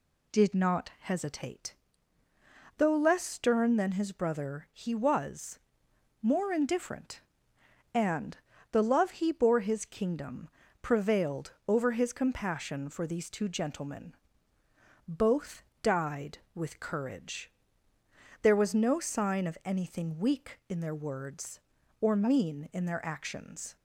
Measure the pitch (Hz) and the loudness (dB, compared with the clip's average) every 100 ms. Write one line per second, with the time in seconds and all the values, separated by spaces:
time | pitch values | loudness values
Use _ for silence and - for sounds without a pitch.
0 | _ _ _ 214 208 190 185 180 - - | _ _ _ 4 4 4 2 0 -4 -16
1 | - 185 151 - - - - _ _ _ | -6 -4 -4 -8 -12 -12 -18 _ _ _
2 | _ _ _ _ _ - - - 302 311 | _ _ _ _ _ -20 -20 0 2 4
3 | 311 359 - - 247 233 233 226 190 190 | 4 2 -2 0 2 4 4 2 2 0
4 | 202 - 170 156 139 143 - - 233 226 | -4 -2 -2 -2 -4 -8 -14 -10 -6 0
5 | 262 254 143 151 - - _ _ _ _ | 2 2 -2 -10 -14 -16 _ _ _ _
6 | _ _ 214 311 392 349 277 349 - - | _ _ 2 2 2 0 2 0 -2 -12
7 | - - _ _ _ _ _ _ _ 240 | -12 -20 _ _ _ _ _ _ _ 0
8 | 202 160 147 - _ - _ 220 220 269 | 0 0 -6 -14 _ -20 _ 2 4 4
9 | 359 - 330 311 233 233 190 220 - - | 2 0 -2 4 4 4 2 -4 -6 -6
10 | 185 165 143 - 165 _ _ _ - 226 | -4 -4 -8 -10 -14 _ _ _ 2 2
11 | 196 214 156 139 - _ - 220 240 226 | 4 2 2 -4 -10 _ 0 2 2 2
12 | 240 - 262 - 202 151 - 139 143 - | -2 2 -2 0 -4 -4 -6 -6 -6 -6
13 | 160 170 - - 208 175 156 - 143 117 | -4 -4 -8 -6 -4 -2 -4 -6 -10 -10
14 | 170 - _ _ _ _ _ _ _ _ | -14 -20 _ _ _ _ _ _ _ _
15 | - 165 220 277 - - _ _ 220 180 | -14 2 4 4 0 -20 _ _ 2 2
16 | 156 147 143 - _ 170 160 - - 156 | 0 -6 -10 -14 _ -6 -6 -6 -6 -6
17 | 131 101 - - - _ _ _ _ _ | -6 -10 -10 -12 -12 _ _ _ _ _
18 | _ _ - - 220 208 208 220 226 320 | _ _ -20 2 6 6 4 4 2 2
19 | - - 202 190 180 165 - 190 175 - | -2 -2 0 0 -2 -6 -4 -2 -2 -4
20 | 165 160 226 285 - - _ 175 160 151 | -6 -2 0 0 -4 -20 _ -6 -4 -6
21 | 151 135 139 143 - - _ _ _ _ | -6 -6 -10 -12 -14 -14 _ _ _ _
22 | 220 208 214 277 165 143 156 180 175 170 | 2 4 6 4 2 -4 -8 -4 -2 -2
23 | 165 151 - - - - - - | -4 -6 -8 -10 -12 -14 -14 -14